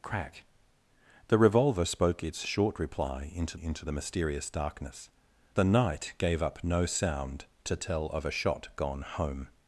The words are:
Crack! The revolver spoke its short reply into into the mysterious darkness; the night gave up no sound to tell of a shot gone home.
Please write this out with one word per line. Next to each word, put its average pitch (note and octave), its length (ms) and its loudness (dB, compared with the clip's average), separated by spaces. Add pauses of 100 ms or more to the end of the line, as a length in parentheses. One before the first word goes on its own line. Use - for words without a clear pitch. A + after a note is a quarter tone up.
Crack! - 420 -8 (840)
The A2+ 100 6
revolver A2 480 6
spoke F2 400 2
its D#2 200 -8
short - 360 0
reply C#2+ 540 -4
into E2 260 -4
into D#2+ 260 -6
the D#2+ 60 -4
mysterious D2 600 -4
darkness; - 580 -8 (460)
the G2+ 80 4
night G2 540 2
gave E2+ 240 0
up - 220 -2
no F2 220 2
sound C#2+ 600 -4 (180)
to F2 120 -2
tell D#2 320 -4
of D2+ 180 -4
a C#2+ 60 -2
shot - 440 -4
gone C#2 260 -4
home. C2+ 480 -6 (180)